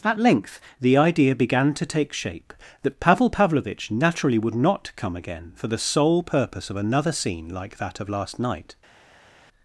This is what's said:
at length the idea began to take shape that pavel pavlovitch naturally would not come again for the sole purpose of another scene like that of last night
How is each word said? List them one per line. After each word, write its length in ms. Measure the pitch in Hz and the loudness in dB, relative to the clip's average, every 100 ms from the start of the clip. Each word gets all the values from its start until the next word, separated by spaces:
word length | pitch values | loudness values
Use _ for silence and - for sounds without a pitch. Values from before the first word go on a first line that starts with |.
at 160 | 214 220 | -2 2
length 420 | 240 135 - - - _ | 4 4 0 -18 -20 _
the 160 | 127 135 | 4 6
idea 400 | 160 170 131 127 | 4 4 2 4
began 380 | 120 127 143 | 2 2 2
to 120 | 143 165 | 0 -4
take 260 | 160 143 | -4 -4
shape 420 | - 107 85 _ - - - | -4 -8 -10 _ -20 -20 -6
that 180 | 135 - | -6 0
pavel 300 | 170 180 247 | 2 4 2
pavlovitch 640 | - 196 147 104 95 - | 2 2 2 -2 -10 -6
naturally 460 | 110 165 165 143 113 | 0 0 0 0 2
would 160 | 110 | 0
not 380 | 110 151 196 - - | 2 0 0 -8 -8
come 200 | 95 87 | -8 -8
again 360 | 87 82 85 | -10 -12 -14
for 140 | - 117 | -10 -6
the 100 | 110 | -4
sole 440 | - 156 151 170 | -2 2 2 2
purpose 480 | 170 151 113 101 - | 0 -2 -2 -6 -8
of 60 | 98 | -4
another 360 | 104 135 156 | 0 0 0
scene 420 | 143 120 85 80 | -4 -6 -6 -8
like 220 | 92 95 - | -10 -12 -10
that 220 | 90 - | -10 -8
of 80 | 101 | -6
last 320 | 101 95 - | -6 -6 -6
night 360 | 120 82 - - _ _ _ _ _ _ _ _ | -6 -6 -10 -20 _ _ _ _ _ _ _ _